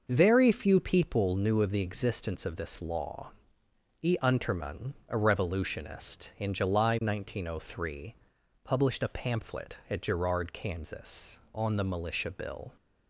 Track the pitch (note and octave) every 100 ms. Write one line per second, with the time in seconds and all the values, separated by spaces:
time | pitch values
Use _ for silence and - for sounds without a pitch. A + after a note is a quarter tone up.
0 | - B2 G3 B3 B3+ - G3 F#3+ - F#3
1 | E3 A#2+ F#2+ F#2+ G#2 A2 G2+ G2+ F2+ -
2 | A#2+ - - F2 F2 E2 E2 - E2 E2
3 | - - - - _ _ _ _ _ _
4 | E3 F3+ B2+ B2+ - F#2 C#2+ D2+ B2+ -
5 | - A2+ G#2+ G#2 A2+ G2 F#2 - D2 -
6 | - - - - G2+ G2 F#2+ G#2 A2+ A#2
7 | A2 G#2 G2 G#2+ E2+ D#2+ - - E2+ C#2+
8 | G#2 - _ _ _ _ - C3 C3+ -
9 | - - B2 A2+ - - - - - G2+
10 | - F2 F2+ F2+ E2+ - G#2+ E2 D#2 -
11 | - - - - _ - A2 G#2 G2 F2
12 | E2+ - E2 D#2+ D2+ C#2+ C3+ _ _ _